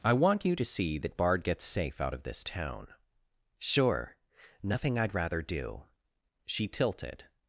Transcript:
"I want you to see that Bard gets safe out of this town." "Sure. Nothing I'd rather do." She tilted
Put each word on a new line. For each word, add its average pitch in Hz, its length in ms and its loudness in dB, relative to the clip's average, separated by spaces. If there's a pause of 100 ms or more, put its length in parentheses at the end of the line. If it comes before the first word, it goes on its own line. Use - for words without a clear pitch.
"I 120 100 6
want 185 320 4
you 180 100 4
to 120 100 0
see 78 320 2
that 76 180 -4
Bard 90 280 2
gets 87 200 0
safe 76 380 -2
out 65 140 -2
of - 80 -10
this - 200 -6
town." 76 460 -6 (720)
"Sure. 107 600 2 (440)
Nothing 120 360 -2
I'd 113 160 0
rather 85 280 -2
do." 62 460 -6 (580)
She - 220 -2
tilted - 580 -4 (220)